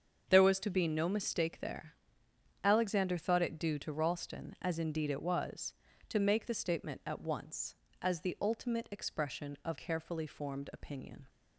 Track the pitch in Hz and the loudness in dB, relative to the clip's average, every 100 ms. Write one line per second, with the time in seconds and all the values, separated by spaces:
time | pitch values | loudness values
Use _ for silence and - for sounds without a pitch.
0 | _ _ _ 190 190 190 202 180 170 156 | _ _ _ 8 8 4 0 2 2 2
1 | 170 202 - - 165 - - - 156 - | 0 0 -2 0 0 -2 -6 -6 -12 -20
2 | _ _ _ _ _ _ 202 220 220 202 | _ _ _ _ _ _ 4 4 4 2
3 | 185 180 - 180 170 156 165 147 160 147 | 2 0 2 4 2 0 0 0 -2 0
4 | 160 180 - 135 135 - 180 165 160 151 | 0 0 -6 -8 -8 -4 -2 0 0 0
5 | 151 143 175 170 - - - - _ - | 0 0 0 0 -2 -6 -10 -12 _ -20
6 | - 208 202 220 - 226 - 170 - - | -2 2 4 2 0 -4 0 -2 -2 -6
7 | - 156 160 139 156 - - - _ _ | -6 -4 -2 -2 -4 -10 -10 -12 _ _
8 | 185 170 180 - 208 226 240 226 - 196 | -2 0 -2 0 -2 0 -2 -4 -4 -8
9 | - - 147 - 147 143 - 160 - 165 | -8 -4 -4 -4 -8 -6 -6 -6 -2 -4
10 | - 165 156 - 143 139 139 - - 139 | -2 -4 -4 -6 -6 -4 -6 -10 -8 -8
11 | - - 131 _ _ | -8 -14 -16 _ _